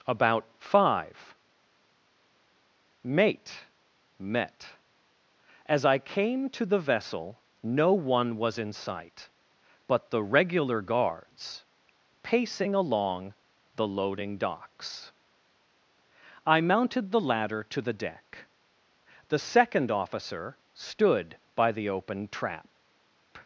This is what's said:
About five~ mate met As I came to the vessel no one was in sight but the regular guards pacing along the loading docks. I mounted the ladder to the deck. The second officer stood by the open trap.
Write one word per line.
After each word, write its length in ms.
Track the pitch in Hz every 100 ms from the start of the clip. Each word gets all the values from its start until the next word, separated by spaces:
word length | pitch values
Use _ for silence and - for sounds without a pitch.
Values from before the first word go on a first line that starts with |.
| -
About 400 | 117 117 113 - _
five~ 760 | - 202 180 101 78 - - - _ _ _ _ _ _ _ _ _ _ _ _ _ _ _ _
mate 640 | 123 151 208 - - - - _ _ _ _ _
met 580 | 95 117 104 _ - - _ _ _ _ _ _ _ -
As 180 | - 151
I 140 | 143 135
came 520 | - 202 214 254 269
to 160 | -
the 140 | 208 202
vessel 640 | 143 113 - 92 82 113 _ _
no 300 | 110 131 165
one 440 | 196 135 123 120 110
was 200 | 113 110
in 140 | 107
sight 560 | 101 - 90 85 - - _ _ _ _ _ -
but 220 | 123 -
the 140 | 117
regular 580 | 101 131 180 175 135 113
guards 840 | 95 117 101 82 - - - - _ _ _ _ _ _
pacing 500 | - 233 220 - 202
along 600 | 196 175 110 98 92 95 - _ _ _
the 120 | - 107
loading 500 | 98 98 98 101 101
docks. 760 | 101 80 - _ - - - _ _ _ _ _ _ _ _ _ _ _ - -
I 160 | - 160
mounted 500 | 165 208 247 254 196
the 80 | 226
ladder 440 | 151 113 107 107
to 180 | 104 147
the 120 | 120
deck. 540 | 104 98 82 _ - - _ _ _ _ _ _ - _
The 120 | 151
second 520 | - 233 233 185 120
officer 680 | 104 92 107 - 85 98 - _
stood 640 | - - - 208 113 82 - _
by 160 | - 117
the 180 | 110 104
open 380 | 95 - 98 104
trap. 420 | - 110 80 - _ _ _ _ _ _ -